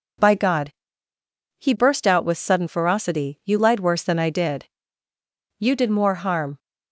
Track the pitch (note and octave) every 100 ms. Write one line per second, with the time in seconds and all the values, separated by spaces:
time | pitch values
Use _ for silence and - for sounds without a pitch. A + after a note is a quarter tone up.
0 | _ _ G#3 G#3 G3 D#3+ D3 _ _ _
1 | _ _ _ _ _ _ - A3 B3+ C#4+
2 | G3+ F3+ - E3+ - F#3 E3+ F3 E3+ G#3
3 | - D#3 C#3+ C#3+ - G#3 A3 A#3 F3+ E3+
4 | - E3+ E3 D#3 E3+ C#3 - _ _ _
5 | _ _ _ _ _ _ A3 C4 A#3 G#3
6 | G3+ F3+ F#3+ E3+ C#3+ C#3+ _ _ _